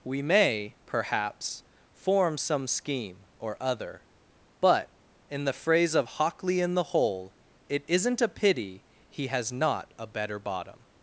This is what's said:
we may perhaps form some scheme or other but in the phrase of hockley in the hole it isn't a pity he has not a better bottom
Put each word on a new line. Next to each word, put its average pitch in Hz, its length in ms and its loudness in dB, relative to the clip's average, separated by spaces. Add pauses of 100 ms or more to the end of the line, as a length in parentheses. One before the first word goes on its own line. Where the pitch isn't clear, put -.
we 135 180 -4
may 143 640 2
perhaps - 760 -4 (280)
form 185 460 0
some 139 300 -2
scheme 107 580 -6 (120)
or 110 240 -8
other 107 460 -4 (520)
but 156 340 4 (360)
in 143 160 -6
the 135 80 0
phrase 165 420 2
of 131 140 2
hockley 180 540 -2
in 180 140 0
the 180 100 2
hole 101 500 0 (340)
it 143 200 -2
isn't 190 320 0
a 233 80 2
pity 120 560 0 (240)
he 139 200 -6
has 123 240 -2
not 123 460 -2
a 113 80 -8
better 107 320 -6
bottom 95 500 -8 (140)